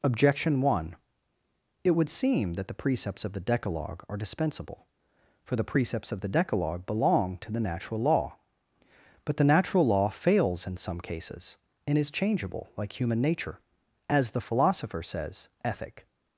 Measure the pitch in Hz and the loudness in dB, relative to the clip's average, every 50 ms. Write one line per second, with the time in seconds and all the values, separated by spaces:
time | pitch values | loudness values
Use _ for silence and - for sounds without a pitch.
0 | - 139 117 - 143 143 143 - - 165 147 131 135 139 120 85 82 82 - - | 2 0 2 4 4 4 4 2 0 0 2 2 2 2 2 0 -2 -6 -12 -16
1 | _ _ _ _ _ _ _ _ _ _ _ _ _ _ _ _ _ 185 165 170 | _ _ _ _ _ _ _ _ _ _ _ _ _ _ _ _ _ 2 4 4
2 | 160 - - - - 269 262 160 104 87 85 95 95 - 104 - - 135 131 - | 2 0 0 0 2 2 2 2 0 0 -2 -4 -6 -6 -8 -2 0 0 0 0
3 | - 104 95 - - 101 98 95 90 - 120 117 - 101 82 80 76 76 - 87 | -2 -4 -6 -4 -6 -6 -6 -4 0 0 0 0 0 -2 -2 -2 -4 -6 -8 -12
4 | - - 101 101 107 - - - 156 156 - - - - - _ _ _ _ _ | -10 -8 -6 -6 -4 -6 -4 -2 -2 -2 -2 -4 -8 -10 -14 _ _ _ _ _
5 | _ _ _ _ _ _ _ _ _ - 127 113 110 - - 143 123 - - 110 | _ _ _ _ _ _ _ _ _ -4 -2 -2 0 2 2 2 2 2 -2 -4
6 | - - 113 95 - 95 98 156 180 - - 98 85 78 85 90 92 - 107 110 | -4 -6 -6 -4 -4 0 0 0 0 2 0 0 0 0 -2 -4 -6 -4 -2 2
7 | 127 165 185 139 98 90 92 - - - 104 117 113 95 85 90 - - 113 110 | 2 4 4 4 2 0 -4 -8 -6 -4 -2 -2 0 -2 -2 -4 -6 -6 -4 0
8 | 117 143 160 110 73 - - _ _ _ _ _ _ _ _ _ _ _ _ _ | 2 2 2 2 0 -2 -10 _ _ _ _ _ _ _ _ _ _ _ _ _
9 | _ - _ _ _ - 147 - 143 143 147 175 185 - - 185 160 117 101 98 | _ -20 _ _ _ -4 2 4 6 6 6 6 4 4 2 4 4 6 4 4
10 | 98 104 - - - - 202 208 143 95 87 85 - 98 92 90 - - 85 85 | 2 2 0 0 2 4 4 4 4 2 0 -2 -4 -6 -4 -4 -4 -4 -6 -6
11 | - - 87 82 - - - - - - - _ _ _ _ _ _ - 147 147 | -6 -8 -6 -6 -6 -8 -8 -8 -10 -10 -12 _ _ _ _ _ _ 0 2 2
12 | 147 143 - - 190 214 220 175 - 90 85 - - - _ - 104 101 - - | 2 0 -2 -2 0 0 0 0 -2 -4 -6 -8 -10 -10 _ -8 -6 -6 -4 -2
13 | 127 117 117 113 127 151 165 - - - - - _ _ _ _ _ _ _ _ | -2 0 2 2 2 2 0 -2 -4 -10 -10 -12 _ _ _ _ _ _ _ _
14 | _ - 143 143 131 113 - 120 - - 117 120 143 180 185 - - - - 82 | _ 2 2 2 2 2 -2 -6 -4 0 2 4 4 4 2 0 -4 -4 -6 -6
15 | 82 - - 87 78 78 87 - - _ _ _ - 120 - - - - _ - | -6 -4 -4 -4 -4 -4 -6 -8 -10 _ _ _ -4 -4 -4 -4 -8 -12 _ -20
16 | _ _ _ _ _ _ _ | _ _ _ _ _ _ _